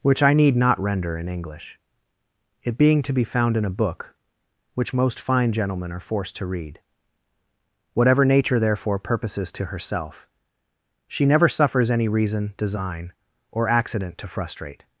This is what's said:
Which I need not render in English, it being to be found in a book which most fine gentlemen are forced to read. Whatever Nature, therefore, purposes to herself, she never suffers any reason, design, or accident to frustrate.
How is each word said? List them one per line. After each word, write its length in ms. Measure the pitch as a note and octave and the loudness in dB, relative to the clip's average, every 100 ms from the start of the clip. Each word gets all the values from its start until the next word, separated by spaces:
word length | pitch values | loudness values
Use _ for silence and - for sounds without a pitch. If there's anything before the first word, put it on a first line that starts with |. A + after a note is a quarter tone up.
Which 220 | C#3 C3+ | 2 4
I 100 | C#3+ | 4
need 220 | D3 D3 | 6 4
not 260 | B2 B2 G2+ | 4 2 2
render 340 | G2+ G2 F2 | 0 0 -2
in 140 | E2 E2+ | -4 -6
English, 480 | F2 E2 D2+ - - _ _ _ _ _ _ _ _ | -6 -8 -12 -18 -20 _ _ _ _ _ _ _ _
it 120 | - | -8
being 280 | A#2 D3+ D3+ | 2 4 4
to 100 | C3+ | 0
be 100 | C3 | -2
found 320 | A#2 B2+ A#2+ | 0 0 0
in 100 | A2+ | 0
a 100 | G#2 | -2
book 400 | G2 G2+ F2 - _ _ _ _ _ _ | 0 -2 -2 -14 _ _ _ _ _ _
which 220 | - B2 | -4 -2
most 240 | B2+ B2+ - | 0 0 -2
fine 320 | - B2+ A#2+ | -2 0 2
gentlemen 400 | A2 G2 F#2 F2 | 0 -2 -4 -6
are 80 | F2 | -10
forced 360 | - G#2+ F#2 - | -4 -4 -4 -8
to 100 | F#2 | -6
read. 320 | F#2 D#2 D2+ _ _ _ _ _ _ _ _ _ _ _ | -6 -8 -14 _ _ _ _ _ _ _ _ _ _ _
Whatever 320 | - B2 C3 | 2 4 4
Nature, 340 | C3+ C3+ - B2 | 4 4 4 0
therefore, 380 | A2 G#2 G#2+ G2+ | 2 0 -2 -4
purposes 540 | - A#2 A2 - F2+ | -2 -4 -2 -6 -6
to 140 | - | -6
herself, 600 | F#2+ F#2 - F#2+ D2+ - _ _ _ _ _ _ _ _ _ | -8 -6 -6 -6 -8 -16 _ _ _ _ _ _ _ _ _
she 180 | - | 0
never 220 | C#3 D3+ E3 | 2 6 4
suffers 440 | - C#3+ C3 A#2 | 4 2 2 2
any 160 | A#2 A2 | 0 0
reason, 480 | A2 G#2 G#2+ G#2 - | 0 0 -2 -6 -4
design, 560 | G#2 G2+ F#2+ E2+ F2 _ _ _ _ | -4 -4 -6 -8 -12 _ _ _ _
or 180 | A2+ A2+ | -4 0
accident 480 | A#2 - G#2 F2+ - | 0 0 -6 -6 -10
to 100 | F#2 | -10
frustrate. 580 | - E2+ - D2+ C#2+ _ _ | -8 -8 -10 -14 -16 _ _